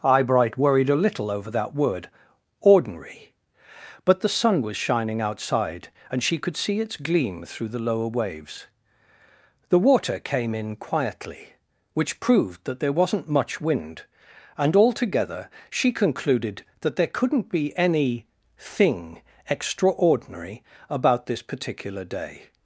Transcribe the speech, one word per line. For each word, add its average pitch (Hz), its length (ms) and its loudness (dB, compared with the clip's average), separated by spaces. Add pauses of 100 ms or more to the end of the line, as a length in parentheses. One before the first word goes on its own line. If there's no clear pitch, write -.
Eyebright 131 540 4
worried 135 320 4
a 143 60 4
little 151 340 0
over 104 220 -4
that 110 240 -2
word 117 340 -2 (500)
"ordinary," 113 760 2 (680)
but 180 180 4
the 208 140 0
sun 196 280 2
was 107 120 -6
shining 113 460 -2
outside, 104 680 -2 (200)
and 131 140 -4
she 165 160 -2
could 160 180 -6
see 208 220 -2
its 220 180 -6
gleam 135 480 -2
through 113 220 -8
the 113 160 -6
lower 113 240 0
waves; 101 580 -6 (1040)
the 180 80 4
water 185 420 2
came 117 360 -2
in 107 200 -6
quietly, 107 760 -6 (440)
which - 260 -4
proved 131 460 0
that 127 140 -6
there 143 160 -2
wasn't 175 340 0
much 147 320 0
wind; 92 440 -4 (520)
and 151 180 0
altogether 156 760 2 (180)
she - 220 0
concluded 127 720 0 (140)
that 143 160 -2
there - 240 -2
couldn't 254 300 0
be 147 280 -2
any 151 480 2 (320)
thing 85 640 -2 (300)
extraordinary 120 1120 0 (260)
about 131 380 0
this 117 160 -4
particular 98 600 -10
day. 85 420 -10 (200)